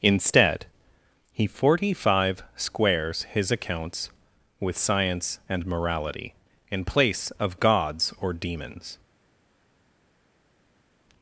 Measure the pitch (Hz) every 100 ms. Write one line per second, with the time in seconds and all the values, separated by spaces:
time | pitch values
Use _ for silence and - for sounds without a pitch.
0 | 104 98 - 135 92 - - _ _ _
1 | _ _ _ - 104 - 135 170 202 185
2 | 110 95 95 95 - - - - 107 85
3 | 80 - - 107 95 117 - 85 82 -
4 | - _ _ _ _ _ 95 - - 98
5 | 95 87 - - - 92 87 87 85 82
6 | 76 71 - _ _ _ _ 95 90 143
7 | 127 92 - - 101 87 110 104 76 80
8 | - - 92 87 90 82 65 - - -
9 | _ _ _ _ _ _ _ _ _ _
10 | _ _ _ _ _ _ _ _ _ _
11 | _ _